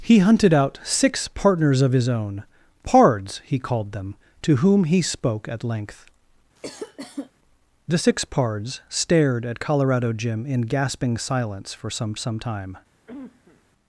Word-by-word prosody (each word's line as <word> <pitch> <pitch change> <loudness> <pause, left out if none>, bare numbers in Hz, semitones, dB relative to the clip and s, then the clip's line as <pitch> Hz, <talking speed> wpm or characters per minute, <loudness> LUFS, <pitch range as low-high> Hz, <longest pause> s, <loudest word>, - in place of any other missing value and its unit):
He 230 0 +7
hunted 210 0 +6
out 140 -3 +2
six 270 -1 +1
partners 155 -9 +2
of 135 -2 +3
his 130 -1 +2
own 105 -4 -4 0.4
"pards," 125 - +4
he 140 -3 -3
called 115 -6 -5
them 100 -1 -11 0.3
to 155 -4 +3
whom 195 +5 +4
he 180 +3 +2
spoke 115 -6 -3
at 115 0 -9
length. 110 -4 -8 1.8
The 175 +3 0
six 240 +7 +2
pards 120 -1 -4
stared 140 -9 +1
at 120 -2 -8
Colorado 130 -5 0
Jim 110 +1 -5
in 130 -4 -2
gasping 130 -1 -2
silence 110 -5 -5
for 110 - -11
some 105 0 -5
some 110 -1 -6
time. 100 -5 -9
125 Hz, 140 wpm, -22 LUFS, 110-150 Hz, 1.8 s, He